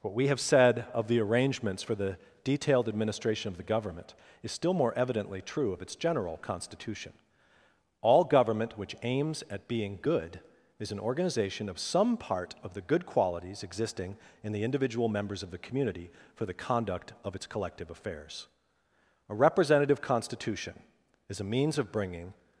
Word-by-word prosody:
What - - -6
we 130 +3 +3
have 140 -3 +2
said 125 -3 +7
of 115 -2 -1
the 120 0 +4
arrangements 115 -3 +1
for 115 - -2
the 100 -2 -3 0.3
detailed 135 -3 +3
administration 110 0 -1
of 90 - -13
the 95 - -11
government 105 -6 -3 0.3
is - - -8
still 175 +2 +1
more 120 -10 +2
evidently 110 -6 -1
true 95 - -2
of 90 - -11
its 95 - -9
general 165 - -1
constitution. - - -8 0.9
All - - +8
government 115 -2 +3
which 100 - -7
aims 140 +6 -1
at 100 -1 -10
being 105 -5 -3
good - - -1 0.4
is 105 0 -7
an 105 - -6
organization 110 - -1
of 90 - -11
some 215 +7 +3
part 90 - -5
of - - -11
the - - -9
good - - +1
qualities 90 +3 -1
existing 100 0 -6 0.2
in 105 - -7
the 105 0 -3
individual 120 -2 +1
members 100 -2 -3
of 95 - -12
the 90 - -11
community 95 -9 -3 0.2
for - - -5
the - - -6
conduct 115 -8 -2
of - - -7
its - - -8
collective - - -7
affairs. - - -10 0.8
A 105 - -7
representative 145 - +6
constitution 120 -4 -3 0.5
is 100 - -8
a 105 0 -5
means 145 +5 +2
of 135 -8 -1
bringing 90 -3 -5
110 Hz, 165 wpm, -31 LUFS, 100-130 Hz, 0.9 s, All